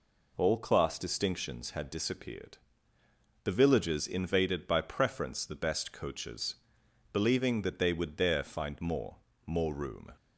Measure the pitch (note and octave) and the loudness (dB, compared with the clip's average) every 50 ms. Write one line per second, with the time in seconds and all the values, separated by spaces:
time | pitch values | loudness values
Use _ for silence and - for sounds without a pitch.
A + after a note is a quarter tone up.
0 | _ _ _ _ _ _ _ - F2+ F#2 A2+ A2+ - - A#2+ F#2+ E2 D#2+ - - | _ _ _ _ _ _ _ 2 4 4 4 2 2 4 6 6 6 4 0 -4
1 | - F2 - - G2+ F#2+ F2+ - - - B1+ A#1 A#1+ - - D#2 D2 C2 D#2+ D#2 | -6 -6 -2 0 0 0 0 -2 -6 -8 -8 -10 -10 -8 -8 -8 -8 -6 -6 -6
2 | - - - - - - - - - - - _ _ _ _ _ _ _ _ _ | -6 -6 -6 -8 -8 -12 -12 -12 -14 -16 -20 _ _ _ _ _ _ _ _ _
3 | _ _ _ _ _ _ _ _ _ G#2 F2+ G#2+ C3 C#3+ C3+ A2 E2+ E2+ D#2 D2+ | _ _ _ _ _ _ _ _ _ -2 4 6 8 8 8 6 4 2 0 0
4 | - - - F#2 F#2 E2 G2 F#2+ F#2+ F2+ F#2 E2 - - E2+ E2 - - - - | -2 -2 -2 -4 -2 2 2 2 4 2 0 -4 0 2 2 2 2 -2 -2 0
5 | C3+ - - - D2+ B1+ - - - - D#2 - - D#2+ D2+ - - - - - | 0 0 0 -4 -6 -6 -4 -8 -8 -8 -6 -2 -2 -2 -2 -2 -6 -8 -10 -8
6 | - C#2+ C2+ - - - A1+ A1 - - - _ _ _ _ _ _ _ _ _ | -8 -8 -8 -8 -10 -12 -8 -8 -8 -8 -8 _ _ _ _ _ _ _ _ _
7 | _ _ - G2+ G#2 A#2 B2+ B2+ C3 B2+ A#2+ A2 F2+ F#2 F2 - F2+ F2 F2 E2 | _ _ -2 2 2 4 2 2 2 0 0 0 0 -2 0 2 2 2 2 0
8 | F2 D2+ D2+ - F#2 F2 E2 D2 C#2 - - E2 D2+ D2 C#2+ - E2 E2+ D#2+ C#2+ | -2 -4 0 0 2 2 4 2 0 -4 -6 -4 -4 -4 -4 -4 -2 -2 -2 -2
9 | G#1+ G1+ - - _ _ _ _ _ - E2 E2+ E2 D#2 D2 C#2+ C#2+ C2 G#1+ G1+ | -4 -8 -12 -18 _ _ _ _ _ -2 0 0 0 0 0 -4 -6 -6 -6 -12
10 | G1+ - - _ _ _ _ | -16 -18 -20 _ _ _ _